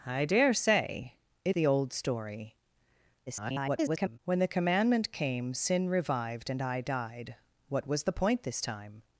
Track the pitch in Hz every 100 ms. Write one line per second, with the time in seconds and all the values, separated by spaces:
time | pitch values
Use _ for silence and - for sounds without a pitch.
0 | - 131 151 202 277 226 - 208 - -
1 | 123 _ _ _ 180 180 151 139 135 -
2 | - 117 107 107 110 _ _ _ _ _
3 | _ _ - - 107 139 139 139 294 160
4 | 196 113 - 180 180 185 175 185 233 233
5 | 208 - 143 123 123 131 - 180 185 185
6 | 156 127 117 117 - 131 131 127 123 131
7 | 113 120 117 117 _ _ _ 135 135 143
8 | - - 190 247 135 - - 107 104 107
9 | _